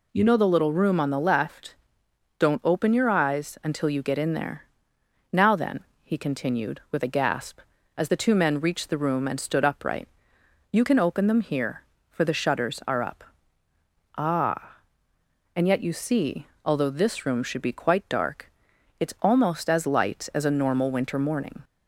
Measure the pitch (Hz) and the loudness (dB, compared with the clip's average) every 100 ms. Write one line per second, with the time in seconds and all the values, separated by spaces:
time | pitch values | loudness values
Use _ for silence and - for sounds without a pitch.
0 | _ 196 214 233 202 170 151 160 202 180 | _ 2 4 4 4 4 2 2 2 2
1 | 143 139 170 147 151 - - _ _ _ | 0 0 2 2 0 -8 -20 _ _ _
2 | _ _ _ _ 156 147 165 180 220 233 | _ _ _ _ 2 2 0 2 2 2
3 | 254 190 139 143 147 - 156 151 156 143 | 2 2 2 0 -6 -8 -6 -2 -2 -2
4 | 139 139 156 160 - - _ _ _ _ | -2 -2 -2 -2 -6 -10 _ _ _ _
5 | _ _ _ 175 208 196 - - _ _ | _ _ _ 4 4 4 -2 -8 _ _
6 | _ 151 143 135 135 120 110 139 _ 147 | _ -6 -4 -4 -2 -4 -4 -10 _ -4
7 | 127 143 127 135 - - _ _ _ - | -2 0 0 0 -8 -20 _ _ _ -8
8 | 151 175 - 202 160 147 165 175 - 151 | -2 0 2 2 2 2 -2 -4 -6 -2
9 | 143 131 135 135 - 143 143 - - - | 0 0 -2 -6 -2 0 0 0 -6 -6
10 | - _ _ _ _ _ _ 214 247 269 | -10 _ _ _ _ _ _ 0 4 4
11 | 175 180 202 226 196 139 113 - _ _ | 2 0 2 0 0 -4 -4 -6 _ _
12 | _ - 165 156 160 131 117 - - 127 | _ -2 -2 0 0 0 -2 -6 -4 -4
13 | 113 - - _ _ _ _ _ _ _ | -4 -10 -20 _ _ _ _ _ _ _
14 | _ - 151 170 127 - - - _ _ | _ -6 -2 0 0 -2 -10 -20 _ _
15 | _ _ _ _ _ - 175 196 170 160 | _ _ _ _ _ -2 2 2 -2 -6
16 | - 240 139 - - _ - 147 143 139 | -2 0 0 -4 -14 _ -2 0 0 0
17 | 220 - 143 123 131 131 127 - - 185 | -2 -2 -2 -2 -4 -4 -6 -2 0 0
18 | _ 117 76 - - _ _ _ _ _ | _ -2 -2 -6 -20 _ _ _ _ _
19 | 165 - 190 254 208 160 - 165 151 135 | -8 0 2 4 2 0 -2 0 0 0
20 | 101 - - 147 147 143 135 131 131 127 | 0 -4 -6 -2 0 0 0 0 0 -2
21 | 131 139 143 151 139 - - _ | -2 -2 -2 -2 -6 -14 -20 _